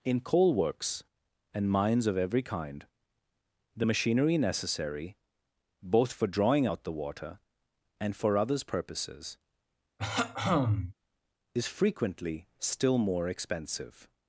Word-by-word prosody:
In 125 -1 +1
coal 180 +7 +5
works, - - -1 0.5
and 100 -1 0
mines 105 +4 +3
of 100 -3 +1
every 95 +8 +2
kind, 80 - -7 0.9
the 115 - 0
machinery 120 +8 +3
necessary, 75 - -2 0.7
both 115 +7 +3
for 110 - 0
drawing 125 +8 +3
out 115 - -1
the - - -5
water, 75 -2 -8 0.6
and 105 -1 -3
for 105 -1 +2
others 130 +7 +1
purposes, - - -6 2.2
is 120 +1 0
frequently 90 - -2
still 130 -1 +2
more 90 -6 +1
expensive. 85 -3 -6
105 Hz, 110 wpm, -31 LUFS, 90-125 Hz, 2.2 s, coal